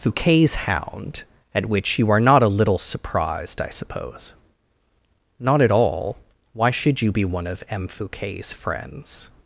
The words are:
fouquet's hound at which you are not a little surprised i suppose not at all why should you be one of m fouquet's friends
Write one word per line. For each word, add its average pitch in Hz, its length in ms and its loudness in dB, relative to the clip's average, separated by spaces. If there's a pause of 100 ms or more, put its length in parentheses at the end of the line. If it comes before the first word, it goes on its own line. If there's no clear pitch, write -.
fouquet's 160 540 2
hound - 680 -6 (300)
at 104 140 0
which 101 320 0
you 110 100 4
are 107 100 4
not 131 220 6
a 113 60 6
little 101 320 2
surprised - 800 -2
i - 80 -6
suppose - 640 -6 (1040)
not 135 220 2
at 117 100 6
all 101 460 0 (360)
why 117 180 2
should 135 300 0
you 107 100 2
be 98 140 0
one 87 200 -4
of 90 240 -8
m 95 180 -6
fouquet's 98 640 -8
friends - 760 -8 (160)